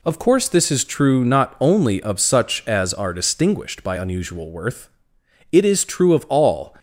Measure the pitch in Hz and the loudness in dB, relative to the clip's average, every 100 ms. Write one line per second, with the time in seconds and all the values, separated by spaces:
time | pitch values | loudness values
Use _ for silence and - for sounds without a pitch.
0 | 165 160 - 254 - 175 - 135 - - | -4 -2 0 0 2 0 0 -2 -4 0
1 | 139 131 123 135 127 - 135 208 135 98 | 2 2 2 2 0 0 2 4 2 0
2 | 107 95 - 127 113 - - 104 92 - | -4 -4 0 0 0 -6 -2 -2 -2 -4
3 | 98 87 - - 170 208 - - 95 92 | -6 -4 -6 0 0 -2 -8 -10 -8 -6
4 | 92 92 87 85 80 82 101 - - _ | -4 -6 -6 -10 -12 -8 -8 -8 -20 _
5 | _ _ _ _ _ 170 202 196 - - | _ _ _ _ _ 4 4 0 -2 0
6 | 180 156 - 139 139 78 - - | 2 2 2 2 2 0 -8 -16